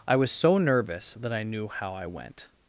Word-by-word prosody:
I 125 - +3
was 130 -2 +3
so 170 +8 +5
nervous 120 - 0
that 120 -1 -7
I 110 -1 -4
knew 110 -1 -8
how 95 -1 -8
I 95 -2 -11
went. 85 -1 -15
110 Hz, 225 wpm, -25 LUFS, 95-130 Hz, -, so